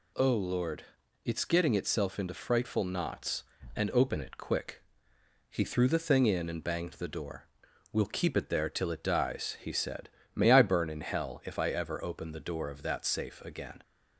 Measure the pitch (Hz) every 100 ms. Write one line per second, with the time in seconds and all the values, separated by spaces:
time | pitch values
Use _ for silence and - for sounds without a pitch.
0 | _ - 135 117 92 90 85 76 - _
1 | _ _ - 113 - 170 170 104 - -
2 | 98 - 92 87 - 120 123 113 95 92
3 | 78 - - - - _ - - 104 123
4 | 131 85 65 - - 101 - - _ _
5 | _ _ _ _ _ - 98 - 127 160
6 | - 135 123 90 85 82 82 85 85 -
7 | 85 82 71 - _ _ _ _ _ 107
8 | 101 - - 101 - 82 78 - 87 82
9 | 92 85 67 62 - - - 78 - -
10 | - _ _ - 101 131 101 90 82 78
11 | - 87 69 - - 92 82 76 82 78
12 | 87 85 82 78 80 82 73 71 76 71
13 | - - 67 - 85 76 - - - _
14 | _